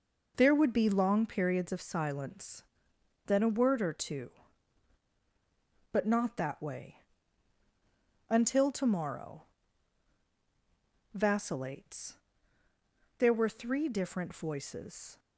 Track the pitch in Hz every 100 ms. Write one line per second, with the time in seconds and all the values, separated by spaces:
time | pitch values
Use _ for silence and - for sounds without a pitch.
0 | _ _ _ - 262 294 302 233 220 196
1 | 190 208 226 - 180 180 175 180 - 175
2 | 151 143 135 190 - - _ _ _ _
3 | _ _ - 202 226 214 254 269 180 147
4 | - 143 120 - _ _ _ _ _ _
5 | _ _ _ _ _ _ _ _ _ 214
6 | 202 233 240 - 156 - 151 127 - -
7 | _ _ _ _ _ _ _ _ _ _
8 | _ _ _ 233 226 269 277 - 269 185
9 | 147 127 - 160 - _ _ _ _ _
10 | _ _ _ _ _ _ _ _ _ _
11 | _ 202 208 208 - 143 131 139 _ -
12 | - - _ _ _ _ _ _ _ _
13 | _ _ 240 226 220 - 240 269 302 208
14 | 180 185 180 - 160 143 - - - -
15 | - - _